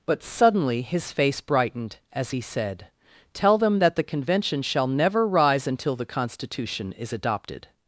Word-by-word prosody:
But -, -, -1 dB
suddenly 185 Hz, -, +3 dB
his 170 Hz, +7 st, -4 dB
face 140 Hz, -2 st, +1 dB
brightened, 120 Hz, -6 st, -1 dB
as 130 Hz, -3 st, -5 dB
he 130 Hz, -, -4 dB
said, 110 Hz, -6 st, -6 dB, 0.5 s
"Tell 205 Hz, +2 st, +5 dB
them 215 Hz, -2 st, +3 dB
that 170 Hz, -2 st, +4 dB
the 160 Hz, -, +2 dB
convention 155 Hz, +1 st, -1 dB
shall 135 Hz, -1 st, 0 dB
never 185 Hz, +12 st, +2 dB
rise 145 Hz, -7 st, +4 dB
until 135 Hz, +1 st, -2 dB
the 120 Hz, -, -5 dB
Constitution 115 Hz, -4 st, -6 dB
is 115 Hz, 0 st, -10 dB
adopted." 115 Hz, -5 st, -5 dB
140 Hz, 160 wpm, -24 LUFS, 120-170 Hz, 0.5 s, Tell